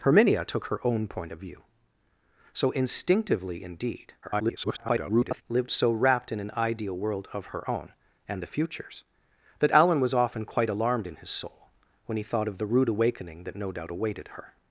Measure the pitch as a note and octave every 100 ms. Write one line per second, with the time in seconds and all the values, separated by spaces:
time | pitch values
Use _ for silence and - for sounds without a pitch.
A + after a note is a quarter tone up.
0 | C#3 E3+ A#3 G2+ F2 A#2 - G#2 B2 A2+
1 | G#2+ - E2+ E2 F#2 - _ _ _ _
2 | _ _ _ _ _ - C3+ C3+ B2+ -
3 | - G3+ G#3+ G2+ F#2 F2 F2+ E2+ F#2 F2
4 | - - - G#2 G#2+ - G#2 - A2+ A#2
5 | D#2 A2+ B2+ - _ A#2+ B2 - A#2+ A2+
6 | C3 B2 - G#2+ G2+ - A2+ A2+ G2+ F#2
7 | G#2+ G2+ F#2+ G2+ - F2 - A2 D2 _
8 | _ _ - G2 F2 - D#3+ - - -
9 | _ _ _ _ _ _ D3 D3+ F3 D#3
10 | B2+ B2 A#2+ A2+ G#2+ - A2+ G#2 A2+ B2
11 | F2+ D#2+ - - - - _ _ _ _
12 | - A2 G#2 A2+ G#2+ F#2+ G#2 B2 B2+ G#2
13 | A2+ - F2 E2 F2+ G2+ G2+ F2+ E2 F2
14 | A2 F#2+ - - - _ _